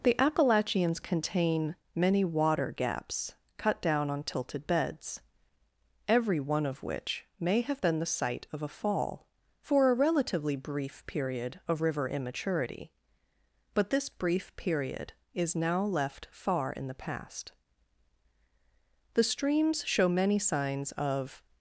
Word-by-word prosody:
The 245 -1 +5
Appalachians 215 - +4
contain 165 -2 0 0.2
many 190 +3 +4
water 155 -2 +2
gaps - - -3 0.2
cut 215 -1 0
down 150 -4 +2
on 145 0 -3
tilted 140 0 -5
beds, 170 -1 -1 0.9
every 215 -6 +4
one 150 +2 0
of 135 -1 -4
which - - -4
may 185 +7 +3
have 275 0 -4
been 165 -3 +2
the 165 - -1
site 125 -7 -1
of 150 0 -6
a 150 - -3
fall 205 +6 -2 0.3
for 275 -3 +5
a - - +4
relatively 245 - +2
brief 140 0 -6
period 130 +1 -4
of 165 -1 0
river 150 -4 +1
immaturity, 145 +7 -3 0.8
but 205 -2 +2
this 275 0 0
brief 180 +1 -2
period 145 -7 -3 0.2
is 170 -1 0
now 170 +3 +1
left 145 -9 -2
far 170 -9 -1
in 135 - -7
the 130 - -7
past. - - -8 1.6
The 230 - +6
streams 290 +5 +2
show 185 -3 +4
many 195 +3 +3
signs 140 -7 0
of 135 -2 -3
170 Hz, 135 wpm, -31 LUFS, 145-205 Hz, 1.6 s, The